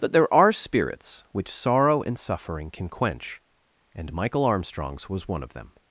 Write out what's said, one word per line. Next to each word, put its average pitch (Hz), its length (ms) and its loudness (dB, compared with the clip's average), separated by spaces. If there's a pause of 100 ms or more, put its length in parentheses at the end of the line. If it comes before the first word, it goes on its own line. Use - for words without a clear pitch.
But 120 120 -2
there 160 200 6
are 185 180 8
spirits - 800 -2
which 98 160 -4
sorrow 139 540 2
and 120 160 -4
suffering 78 540 -6
can 90 180 -8
quench, - 500 -4 (540)
and 80 180 -10
Michael 107 320 -2
Armstrong's 87 640 -2
was 95 200 -6
one 80 160 -4
of 64 100 -14
them. 57 200 -16 (160)